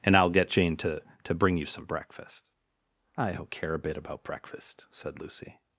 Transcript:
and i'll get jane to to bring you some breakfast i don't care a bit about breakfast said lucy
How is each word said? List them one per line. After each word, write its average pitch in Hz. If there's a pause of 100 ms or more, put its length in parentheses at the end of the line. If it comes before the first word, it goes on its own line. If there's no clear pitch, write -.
and 98
i'll 90
get 90
jane 85
to 78 (220)
to -
bring 90
you 78
some -
breakfast - (640)
i 107
don't 80
care 80
a 78
bit 76
about -
breakfast -
said -
lucy - (180)